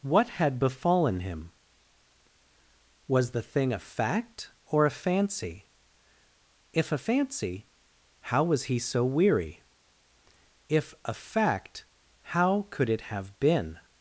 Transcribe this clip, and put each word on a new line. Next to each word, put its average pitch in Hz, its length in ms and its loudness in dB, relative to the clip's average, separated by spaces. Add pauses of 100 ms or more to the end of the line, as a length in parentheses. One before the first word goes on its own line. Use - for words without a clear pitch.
What 175 280 2
had 143 280 0
befallen 135 600 2
him? 85 320 -8 (1600)
Was 127 240 2
the 117 120 -2
thing 135 280 0
a 107 60 -2
fact - 720 -4 (140)
or 151 200 4
a 147 40 4
fancy? 180 800 -4 (1040)
If 160 180 0
a 147 60 0
fancy, 143 720 -2 (540)
how 127 220 0
was 165 220 0
he 123 120 -2
so 120 260 0
weary? 131 600 2 (1040)
If 147 240 0 (120)
a 110 100 -4
fact, - 680 -2 (360)
how 190 480 0
could 120 220 0
it 110 100 0
have 98 380 -8
been? 113 400 2 (220)